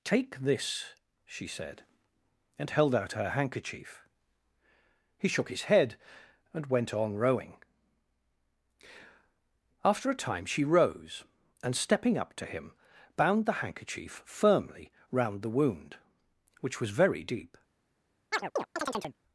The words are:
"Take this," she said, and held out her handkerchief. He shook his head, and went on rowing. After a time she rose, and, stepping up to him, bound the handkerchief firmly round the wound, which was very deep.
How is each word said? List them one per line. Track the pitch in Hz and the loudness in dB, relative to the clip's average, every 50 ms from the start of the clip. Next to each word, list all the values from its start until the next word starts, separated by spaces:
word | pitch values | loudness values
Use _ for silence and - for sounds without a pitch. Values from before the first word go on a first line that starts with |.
| _ | _
"Take | - 196 254 262 - - 131 | 2 2 2 2 -2 -8 -4
this," | 131 139 135 - - - - - - - - _ _ _ _ _ _ | 0 0 0 0 0 -6 -6 -6 -8 -12 -16 _ _ _ _ _ _
she | - - - - | -16 -12 -10 -10
said, | - - - 80 71 69 - - _ _ _ _ _ _ _ _ _ _ _ _ _ _ | -10 -8 -10 -10 -10 -10 -16 -20 _ _ _ _ _ _ _ _ _ _ _ _ _ _
and | - 147 - | -10 -8 0
held | - 156 151 143 123 | 4 4 6 6 4
out | 107 98 - | 2 0 0
her | - 107 104 92 | -4 -4 -2 0
handkerchief. | - 135 143 131 - 117 - - - - - - - - _ _ _ _ _ _ _ _ _ _ _ _ _ _ _ _ _ _ _ _ _ _ _ | 0 0 0 0 -4 -6 -8 -8 -12 -12 -14 -18 -20 -20 _ _ _ _ _ _ _ _ _ _ _ _ _ _ _ _ _ _ _ _ _ _ _
He | _ - | _ -2
shook | 185 - - - - | 0 0 0 -2 -2
his | - - - | -6 -8 2
head, | - 208 196 147 113 - _ - - - - - - _ _ _ _ - | 4 6 6 6 4 -2 _ -20 -20 -20 -20 -20 -20 _ _ _ _ -8
and | 165 151 | -8 -2
went | 135 127 123 117 - - | 2 2 2 2 0 -2
on | 107 110 107 101 | -2 -2 -2 0
rowing. | 101 117 127 131 110 - - - _ - _ _ _ _ _ _ _ _ _ _ _ _ _ _ _ _ _ _ _ _ _ _ _ - - - - - - - _ _ _ _ _ _ _ _ _ _ _ _ _ - | 2 2 2 2 2 -2 -10 -18 _ -20 _ _ _ _ _ _ _ _ _ _ _ _ _ _ _ _ _ _ _ _ _ _ _ -20 -20 -20 -20 -20 -20 -20 _ _ _ _ _ _ _ _ _ _ _ _ _ 2
After | 190 208 - - 262 | 4 4 4 0 -2
a | 262 269 | -2 -2
time | - - 101 87 104 | -2 -4 -4 -4 -4
she | - - 156 143 | -4 0 0 2
rose, | 143 165 175 151 101 76 - 80 - - - - _ _ _ _ _ _ _ - | 4 6 6 6 6 2 -6 -14 -14 -16 -16 -16 _ _ _ _ _ _ _ -4
and, | 127 123 | -2 -2
stepping | - - - 214 202 - 247 208 | -2 2 2 0 2 2 0 2
up | 131 87 - _ | 2 -2 -6 _
to | - - | -12 -10
him, | - - - - - _ _ _ _ _ - - _ _ | -8 -8 -10 -10 -12 _ _ _ _ _ -20 -20 _ _
bound | - 151 170 202 220 214 | 2 2 4 4 2 0
the | 226 202 - - | 0 -2 -2 -4
handkerchief | 101 - - - - - - 82 - - - - | -6 -8 -10 -10 -10 -10 -10 -10 -12 -16 -18 -18
firmly | - - - - 214 196 135 87 - - - - - _ _ - _ | -18 -4 4 6 6 6 6 2 -4 -12 -16 -18 -20 _ _ -12 _
round | - 127 120 110 101 98 104 | 0 0 0 0 -2 -6 -6
the | 113 110 | -2 2
wound, | 135 151 135 95 76 71 - - - _ _ _ _ _ _ _ _ _ _ _ _ | 2 2 2 0 -2 -12 -18 -20 -20 _ _ _ _ _ _ _ _ _ _ _ _
which | - - - - | -8 -8 -4 -4
was | 120 104 | -4 -4
very | 101 127 180 190 98 76 82 | 4 4 4 4 4 -2 -4
deep. | - 123 101 - - - _ _ _ _ _ _ _ _ _ _ _ _ _ _ _ - 403 202 165 _ - - _ _ 339 302 - 220 214 - 147 - _ _ _ | -6 -6 -6 -8 -14 -20 _ _ _ _ _ _ _ _ _ _ _ _ _ _ _ -6 -4 -4 -4 _ -4 -6 _ _ -4 -4 -2 -2 -2 -4 -6 -10 _ _ _